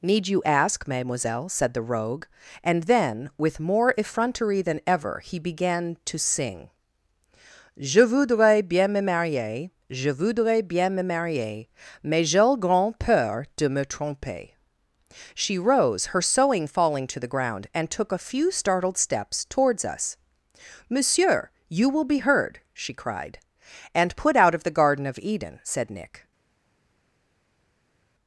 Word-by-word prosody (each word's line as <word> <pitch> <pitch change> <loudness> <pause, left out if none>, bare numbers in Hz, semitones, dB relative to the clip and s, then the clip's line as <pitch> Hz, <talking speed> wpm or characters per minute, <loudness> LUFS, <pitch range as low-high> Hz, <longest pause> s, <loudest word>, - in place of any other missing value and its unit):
"Need 195 +2 +1
you 195 -1 0
ask, 150 +3 +2
Mademoiselle?" 125 +3 -4
said 125 -8 -1
the 120 - -3
rogue, 120 +4 -5 0.4
and 170 0 +1
then, 145 - +1
with 155 +1 -2
more 215 +10 +2
effrontery 225 -2 -1
than 165 -4 -3
ever, 180 0 -1
he 185 - -10
began 175 0 -3
to 165 - -5
sing: 150 - -1 1.1
"'Je 145 - +6
voudrais 230 -5 +5
bien 190 +2 +2
me 200 -1 0
marier, 160 - -2 0.2
Je 130 +3 -2
voudrais 225 - +1
bien 180 +1 0
me 185 - -1
marier, 150 -11 -4 0.3
Mais 160 +2 +1
j'ai 210 - +5
grand' 185 +3 +2
peur 220 - +1
de 150 - +2
me 140 0 -2
tromper.'" 145 +1 -9 0.8
She 200 -3 -1
rose, 255 +7 +2
her 185 - -1
sewing 260 - +3
falling 145 -4 0
to - - -8
the 125 +2 -9
ground, 115 -6 -4
and 165 -1 -3
took 215 -3 -4
a 185 - -1
few 300 - -2
startled 185 - 0
steps - - -1
towards 260 -5 +1
us. - - -5 0.7
"Monsieur! 280 +8 +3 0.2
you 220 +10 +3
will 310 +2 0
be 290 0 +1
heard," 280 +3 +2
she - - -8
cried. - - -9 0.5
"And 175 +1 +2
put 305 -2 +2
out 170 -1 +8
of 170 - -4
the 175 -3 -4
Garden 145 -3 +3
of 135 - -7
Eden," 210 +3 -7
said - - -4
Nick. - - -16
175 Hz, 145 wpm, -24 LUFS, 145-220 Hz, 1.1 s, out